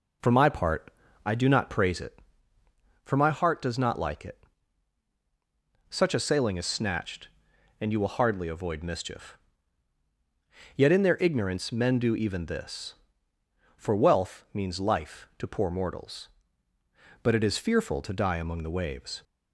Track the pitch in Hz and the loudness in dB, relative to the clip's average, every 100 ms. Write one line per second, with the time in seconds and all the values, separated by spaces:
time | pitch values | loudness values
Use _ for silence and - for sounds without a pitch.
0 | _ _ 123 123 147 - 85 80 - _ | _ _ 2 6 4 4 -2 -2 -6 _
1 | _ _ 104 117 131 135 - - 95 85 | _ _ -4 0 4 4 4 0 0 0
2 | - _ - _ _ _ _ _ _ _ | -8 _ -20 _ _ _ _ _ _ _
3 | - 135 147 143 175 151 131 120 123 - | -2 2 2 2 0 0 -4 0 -2 0
4 | 80 73 - - _ _ _ _ _ _ | -4 -4 -12 -16 _ _ _ _ _ _
5 | _ _ _ _ _ _ _ _ _ - | _ _ _ _ _ _ _ _ _ 0
6 | 185 120 - 147 117 90 - - 107 87 | 2 2 0 2 2 -2 -4 -2 -2 -2
7 | - - - _ _ _ _ _ 110 107 | -6 -16 -18 _ _ _ _ _ -2 0
8 | 101 - 120 98 85 82 87 80 85 85 | -2 2 0 0 -6 -6 -6 -6 -6 -8
9 | - - - - _ _ _ _ _ _ | -10 -14 -18 -20 _ _ _ _ _ _
10 | _ _ _ _ _ - - - 139 185 | _ _ _ _ _ -20 -14 2 6 6
11 | 190 - 180 135 98 92 - 113 123 127 | 4 4 2 2 0 -2 -4 0 2 2
12 | 120 113 107 92 82 78 - - - - | 2 0 -2 -4 -4 -6 -8 -12 -14 -16
13 | _ _ _ _ _ _ _ _ - 101 | _ _ _ _ _ _ _ _ -2 4
14 | 139 - - - _ 104 95 90 98 95 | 4 4 0 -10 _ -6 -6 -4 -2 -2
15 | 78 - - _ - - 92 87 90 - | -4 -18 -20 _ -8 -4 -2 -2 -4 -6
16 | - - - _ _ _ _ _ _ _ | -14 -16 -16 _ _ _ _ _ _ _
17 | - - 120 113 107 - - 226 220 73 | -20 -4 0 2 2 0 2 0 0 -6
18 | - 95 98 82 82 82 80 90 82 64 | -4 -2 0 0 -2 -4 -4 -4 -4 -6
19 | - - _ _ _ | -12 -14 _ _ _